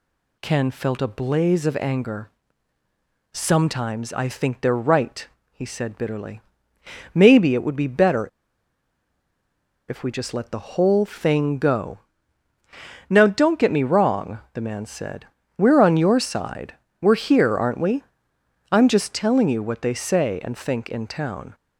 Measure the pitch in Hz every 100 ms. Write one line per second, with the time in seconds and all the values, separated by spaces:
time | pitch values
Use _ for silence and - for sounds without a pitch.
0 | _ _ _ _ - 151 131 - 135 127
1 | 131 - 127 151 170 180 151 139 135 131
2 | 117 107 107 _ _ _ _ _ _ _
3 | _ _ _ - - 165 160 131 117 110
4 | 117 - 127 - 139 123 127 120 120 160
5 | 123 - - _ _ _ 123 - 117 107
6 | 117 107 104 107 _ _ _ _ - -
7 | - 165 208 262 165 123 - 139 139 127
8 | 185 127 107 _ _ _ _ _ _ _
9 | _ _ _ _ _ _ _ _ - -
10 | 131 127 123 120 - 110 - - 185 202
11 | 208 - 165 151 147 139 147 120 - -
12 | _ _ _ _ _ _ _ - - -
13 | _ 196 214 202 302 320 220 151 131 190
14 | 170 98 104 107 _ 120 113 104 110 -
15 | 101 98 - _ _ - 208 294 190 160
16 | 170 247 - 107 - - - _ _ _
17 | 185 220 - 277 127 101 120 123 175 269
18 | _ _ _ _ _ _ _ 208 247 208
19 | - - 214 262 190 113 107 113 123 123
20 | - 180 131 95 - 120 - 120 - 117
21 | 110 - 143 87 - - _